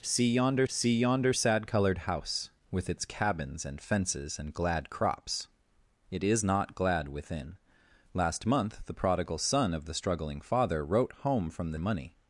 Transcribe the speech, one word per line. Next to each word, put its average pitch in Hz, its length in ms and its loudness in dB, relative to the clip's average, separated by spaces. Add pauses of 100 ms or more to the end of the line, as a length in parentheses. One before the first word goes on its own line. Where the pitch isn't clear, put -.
See 123 280 2
yonder 131 380 4
see 120 280 2
yonder 127 340 4
sad 110 340 2
colored 98 340 4
house, - 500 -4 (220)
with 92 180 -2
its - 160 -4
cabins 78 600 -2
and 73 160 -8
fences 82 560 -2
and 76 160 -8
glad 85 360 -2
crops! - 580 -4 (640)
It 92 120 -4
is 107 200 2
not 98 320 0
glad 87 320 2
within; 73 500 -8 (560)
last 87 320 0
month 110 400 0
the - 80 -10
prodigal 90 440 0
son 123 360 0
of 78 120 -4
the 80 80 -8
struggling 78 480 -2
father 85 440 0
wrote 104 360 2
home 117 280 0
from 82 220 -6
the 78 80 -4
money. 82 400 -4 (140)